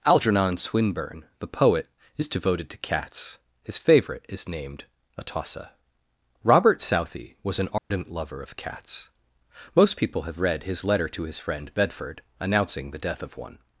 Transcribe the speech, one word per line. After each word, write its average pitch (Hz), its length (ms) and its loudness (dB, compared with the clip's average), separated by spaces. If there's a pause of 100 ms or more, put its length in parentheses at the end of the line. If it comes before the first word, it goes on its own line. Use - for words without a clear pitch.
Algernon 98 540 4
Swinburne, 85 680 -2 (120)
the - 100 -8
poet, 101 400 2 (300)
is 151 100 -2
devoted 87 440 -2
to - 60 -14
cats. - 600 -6 (240)
His - 160 -8
favorite - 500 4
is - 220 -6
named 71 360 -8 (340)
Atossa. - 480 -6 (760)
Robert 175 380 6
Southey 82 640 -2
was 98 160 -2
an 95 120 0
ardent 95 380 -4
lover 78 320 -8
of - 140 -16
cats. - 540 -8 (680)
Most 196 220 6
people 92 260 -2
have 80 160 -10
read 85 240 0
his 92 200 -4
letter 95 260 2
to - 140 -8
his 80 140 -6
friend 73 380 -6
Bedford, 82 480 -2 (160)
announcing 98 500 0
the 76 160 -10
death 82 160 -4
of - 160 -12
one. - 220 -14 (220)